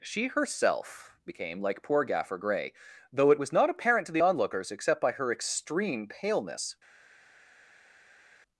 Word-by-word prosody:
She 220 +4 -2
herself 290 +1 -1
became 85 +4 -8
like 100 -1 -3
poor 145 0 +2
Gaffer 130 - -3
Grey, - - -2 0.4
though 140 +1 +6
it 145 -1 +5
was 140 - -4
not 310 - +5
apparent 240 -8 +3
to 175 - -12
the 160 - +2
onlookers 180 +3 +2
except - - 0
by - - +2
her - - -3
extreme 110 - -2
paleness. 210 +2 -3
170 Hz, 140 wpm, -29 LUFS, 140-225 Hz, 0.4 s, though